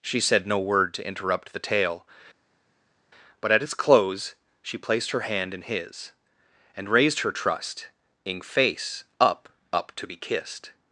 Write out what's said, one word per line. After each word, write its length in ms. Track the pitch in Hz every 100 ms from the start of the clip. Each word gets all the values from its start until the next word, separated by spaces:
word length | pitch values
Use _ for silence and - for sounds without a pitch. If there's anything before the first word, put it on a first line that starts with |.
She 180 | - 123
said 280 | - 107 95
no 120 | 101
word 340 | 95 98 92
to 120 | - 95
interrupt 460 | 95 95 90 -
the 60 | -
tale, 460 | - 104 90 85 _ - - _ _ _ _ _ _ _ _ - - _
but 120 | 107
at 120 | 110
its 120 | 143
close 600 | - - 127 95 98 - - _ _
she 160 | - 110
placed 340 | - 113 -
her 100 | 127
hand 320 | 101 101 92
in 80 | 92
his, 500 | - 104 82 - - _ _ _ _ _ _ -
and 120 | 98
raised 320 | 113 147 143
her 120 | 110
trust 560 | - 98 82 - - - _ _ _
ing 160 | 95 92
face 640 | - 139 127 - - - - _
up 300 | 120 87 - _ _
up 180 | 87 - -
to 120 |
be 100 | 87
kissed. 560 | 87 - 110 - - - _ _